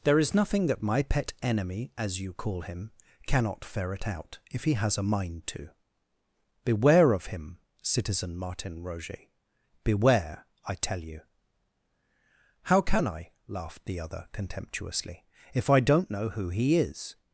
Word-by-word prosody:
"There 145 0 +6
is 155 -2 +3
nothing 205 -1 +3
that 135 - 0
my 110 +6 +2
pet 145 0 -2
enemy 110 -1 -2
as 100 -5 -2
you 95 -1 -7
call 90 0 -5
him 90 +6 -10 0.4
cannot 115 -8 0
ferret 95 +1 -6
out 85 -7 -8
if 125 - -6
he 155 - +3
has 110 -4 +1
a 100 - -2
mind 95 -5 -2
to. - - -7 1.0
Beware 145 +6 +8
of 95 - -3
him, 85 0 -10 0.2
citizen 90 -4 0
Martin 90 -2 -8
Roget. 85 -2 -10 0.5
Beware, 110 -6 +3 0.2
I - - -4
tell 95 - -2
you." 80 -1 -13 1.4
"How 185 +1 +6
can 180 - +1
I," 85 -4 -7
laughed - - -10
the 90 -3 -6
other 85 +1 -10
contemptuously, 95 -3 -6 0.3
"if 125 - -1
I 140 -1 +9
don't 145 +8 +4
know 105 +2 -3
who 100 -5 -5
he 125 - +3
is?" 160 - -1
105 Hz, 150 wpm, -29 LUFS, 90-130 Hz, 1.4 s, I